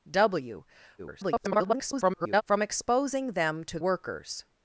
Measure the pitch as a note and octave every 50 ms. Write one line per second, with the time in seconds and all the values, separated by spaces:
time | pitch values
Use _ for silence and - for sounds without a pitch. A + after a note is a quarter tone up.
0 | _ D#3 D3 F#3 G#3+ A3 F#3 D#3 C3 A#2+ G#2+ E2 - _ _ - - - _ -
1 | F#3 - - - G3 F#3 - A#3+ - G3+ - G#3 G3+ F#3+ A3+ C4 - - C#4 C4
2 | F#3+ F#3 F#3 _ E3+ G#3 G3 G#3 - - G#3 G3+ G#3+ G#3 - - - - A#3+ B3+
3 | C#4+ C4+ C4+ C4+ C4+ B3+ F#3 F3+ E3 D#3 D#3 D#3+ D#3+ - - D#3 D#3+ F#3 F#3 F3
4 | - - F#2 D2+ - - - - - _ _ _